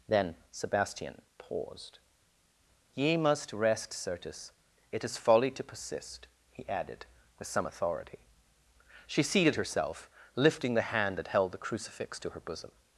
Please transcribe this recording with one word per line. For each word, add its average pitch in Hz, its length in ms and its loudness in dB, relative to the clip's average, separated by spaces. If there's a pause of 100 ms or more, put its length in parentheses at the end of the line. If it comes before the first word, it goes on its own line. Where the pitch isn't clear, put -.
Then 98 280 2 (160)
Sebastian - 680 -4 (160)
paused." - 600 -10 (960)
Ye 151 220 2
must 147 360 0
rest, 110 400 2
certes, - 580 -10 (400)
it - 120 -4
is 117 140 -6
folly 120 340 6
to - 120 -8
persist," - 640 -10 (240)
he - 160 -14
added, 80 380 -6 (340)
with - 80 -10
some 92 200 0
authority. - 540 -4 (880)
She - 180 0
seated 165 320 4
herself, 82 540 -2 (260)
lifting 135 380 4
the 113 80 4
hand 101 360 0
that 82 100 -4
held 95 240 4
the 95 60 -10
crucifix - 600 -8
to - 120 -6
her - 80 -10
bosom. - 320 -10 (260)